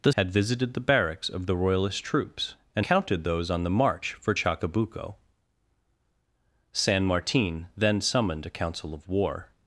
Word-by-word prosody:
The 140 - +6
had 100 -5 +1
visited 120 +6 +1
the - - -3
barracks 125 - +2
of 90 0 -7
the 95 - +1
Royalist 95 +2 +1
troops, - - -2 0.2
and 105 - +1
counted 105 - +2
those 85 +1 -2
on 85 -1 -1
the 85 - -1
march 100 - +1
for - - -1
Chacabuco. 110 +5 -2 1.6
San 95 -1 +3
Martin 90 - +1
then 105 0 +3
summoned 95 -8 +1
a - - -8
council 85 -2 -6
of 80 +5 -16
war. 95 +1 -2
95 Hz, 155 wpm, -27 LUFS, 85-105 Hz, 1.6 s, The